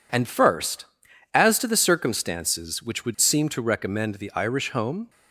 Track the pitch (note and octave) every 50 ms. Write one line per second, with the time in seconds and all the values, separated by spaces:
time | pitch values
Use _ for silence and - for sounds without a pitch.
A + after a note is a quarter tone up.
0 | _ _ - A#2+ B2 - - - C4 - F2 D#2 - - - - - _ _ _
1 | _ _ - - _ _ - C3+ F#3 A3+ G#3 - - A3+ A3+ - - - F3 E3
2 | - C3 G#2+ - - - E2+ E2+ E2 - - - E2+ E2 - - - A2+ A2 -
3 | - A#2+ A2 - - - - D3+ D3+ D3+ - C#3 A#2 A#2 G#2+ - - F#2+ G2 G#2+
4 | A2 G#2+ G2+ G2 G#2 G2 - - G2 A2+ B2+ C#3 - - - A#2 G#2+ A#2 D#3 G3+
5 | A#3 A#3 _ _ _ _